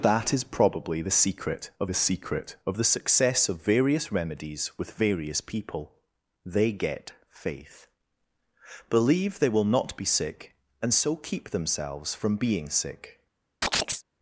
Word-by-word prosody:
That 110 Hz, +5 st, +3 dB
is 130 Hz, -2 st, +1 dB
probably 80 Hz, -10 st, 0 dB
the 95 Hz, +1 st, +4 dB
secret 95 Hz, -, +1 dB
of -, -, -3 dB
the -, -, +1 dB
secret -, -, -2 dB
of 95 Hz, +2 st, -4 dB
the 115 Hz, -, -1 dB
success 125 Hz, +2 st, +5 dB
of 85 Hz, -5 st, -5 dB
various 135 Hz, -, +2 dB
remedies 75 Hz, -4 st, -4 dB
with -, -, -7 dB
various 80 Hz, -9 st, 0 dB
people, 110 Hz, -2 st, -9 dB, 0.5 s
they 105 Hz, +5 st, +1 dB
get 100 Hz, -, -5 dB, 0.2 s
faith, -, -, -11 dB, 1.0 s
believe 170 Hz, -, +2 dB
they -, -, +5 dB
will 110 Hz, -2 st, +2 dB
not 105 Hz, -, +1 dB
be -, -, -8 dB
sick, -, -, 0 dB, 0.3 s
and 115 Hz, -1 st, +3 dB
so 150 Hz, +2 st, +3 dB
keep 150 Hz, -, -8 dB
themselves 75 Hz, -3 st, -3 dB
from 105 Hz, -1 st, -1 dB
being 105 Hz, -10 st, -2 dB
sick. 70 Hz, -, -3 dB
105 Hz, 140 wpm, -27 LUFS, 80-125 Hz, 1.0 s, success